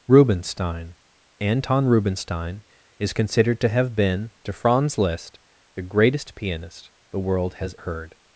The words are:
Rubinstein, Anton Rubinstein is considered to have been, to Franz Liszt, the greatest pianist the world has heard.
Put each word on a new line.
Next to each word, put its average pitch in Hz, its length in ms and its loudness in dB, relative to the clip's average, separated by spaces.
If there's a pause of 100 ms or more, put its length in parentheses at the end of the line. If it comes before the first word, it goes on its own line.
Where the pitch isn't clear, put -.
Rubinstein, 90 880 2 (420)
Anton 131 500 0
Rubinstein 98 760 0 (360)
is 104 140 -4
considered 113 480 0
to 117 80 0
have 123 260 -2
been, 101 360 0 (120)
to - 100 -10
Franz 131 440 0
Liszt, 87 420 -4 (360)
the 95 60 -10
greatest 104 520 0
pianist 82 580 -10 (200)
the 98 80 -6
world 92 360 -2
has 92 200 -8
heard. 82 420 -10 (180)